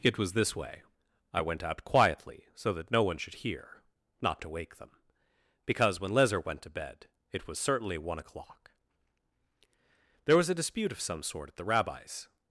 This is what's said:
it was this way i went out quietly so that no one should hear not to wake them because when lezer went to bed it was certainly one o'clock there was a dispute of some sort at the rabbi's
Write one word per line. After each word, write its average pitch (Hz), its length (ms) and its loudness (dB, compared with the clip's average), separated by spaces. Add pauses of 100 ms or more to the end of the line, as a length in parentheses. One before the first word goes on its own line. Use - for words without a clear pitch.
it 123 140 4
was 92 160 0
this 107 220 2
way 73 260 -8 (500)
i 87 100 0
went 80 200 -2
out 80 240 -6
quietly - 680 2
so - 180 -2
that 82 160 -8
no 117 140 4
one 87 160 0
should - 160 -10
hear - 480 -8 (360)
not - 220 -2
to 85 80 -12
wake 80 280 -8
them - 200 -20 (720)
because 101 320 2
when 95 100 -4
lezer 104 340 4
went 78 200 -6
to 82 80 -18
bed 76 360 -10 (240)
it - 160 -6
was 78 120 -8
certainly 110 400 -2
one 82 180 -4
o'clock - 540 -16 (1500)
there 156 120 8
was 170 120 6
a 180 80 2
dispute 196 340 -2
of - 100 -10
some 80 200 -4
sort 73 280 -8
at - 60 -20
the 87 100 -8
rabbi's 104 640 0 (220)